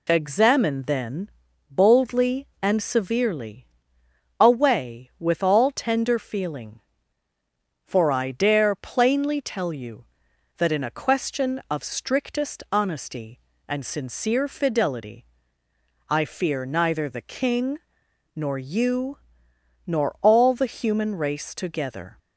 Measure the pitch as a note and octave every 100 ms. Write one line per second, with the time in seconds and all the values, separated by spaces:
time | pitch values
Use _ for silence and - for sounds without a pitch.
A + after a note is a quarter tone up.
0 | - E3+ D3 C#3 A3 C#4 F3+ C3+ C3 C#3
1 | A#2 C#3+ G#3 _ _ _ _ C#3 G3+ B3
2 | B3+ B3 B3 C4 C#4 _ G3 A3 - A#3
3 | F#3 A#3 A#3+ D#3+ A2 A2+ _ _ _ _
4 | _ _ _ _ A#3+ A#3+ C#4+ G3 B2+ A#2
5 | B2+ _ E3 E3 F#3 G#3 C4 - - A3+
6 | A3+ A#3 - G#3 F3+ C#3+ A2 A2 _ _
7 | _ _ _ _ _ _ _ _ _ F#3+
8 | D#3+ C3 C3 C3 G3+ G#3+ G#3 G3+ - -
9 | B3 C#4 C#4+ D4 - - F3 D3 A#2+ A2+
10 | - _ _ _ _ _ - D3+ B2 -
11 | - C4 - - C4 C4 - D3 - -
12 | - C4+ - - D4 - - G#3 G3+ D#3+
13 | - A#2+ A2 A#2+ _ _ - C#3+ B2+ D#3
14 | B2+ - G#3+ A#3+ C#4 - C#4 A3+ F3 B2
15 | G#2+ G#2+ _ _ _ _ _ _ _ _
16 | _ D#3 D3+ - E3+ C#3 C3 D#3 E3 D#3
17 | D3 A#2 - - B3+ A#3+ B3+ D4+ _ _
18 | _ _ _ - D3 C3+ C3 F#3+ B3 B3
19 | C4 C#4+ _ _ _ _ _ _ - E3
20 | C#3+ - G#3 A3+ B3+ B3 C4+ - A3+ G#3+
21 | G#3+ F#3+ D3 D3 - - F3 D#3+ C3+ G2
22 | F2+ - _